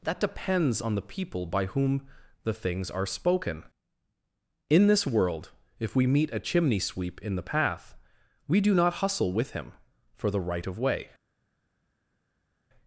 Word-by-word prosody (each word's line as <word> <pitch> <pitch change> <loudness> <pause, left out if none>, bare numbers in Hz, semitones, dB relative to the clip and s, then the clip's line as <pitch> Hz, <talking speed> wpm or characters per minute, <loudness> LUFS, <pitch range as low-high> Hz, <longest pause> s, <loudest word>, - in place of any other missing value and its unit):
"That - - -3
depends 170 - 0
on 115 -3 -2
the 100 - -1
people 165 - -6
by 95 +3 -1
whom 135 +6 0 0.4
the 110 - 0
things 95 -3 -4
are 95 +1 -3
spoken. 175 - -1 1.0
In 175 +7 +8
this 210 -1 +5
world, 90 - 0 0.3
if 110 +2 -5
we 130 -1 +4
meet 145 +4 +3
a - - -1
chimney 155 - +2
sweep 90 0 -4
in 100 -3 -4
the 90 - -4
path - - -1 0.5
we 190 +7 +4
do 205 +1 +4
not 175 -1 +4
hustle 195 - 0
with 115 +6 -1
him - - -8 0.4
for 105 - -1
the 100 -1 0
right 85 0 -4
of 95 - -6
way. - - -1
115 Hz, 160 wpm, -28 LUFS, -, 1.0 s, In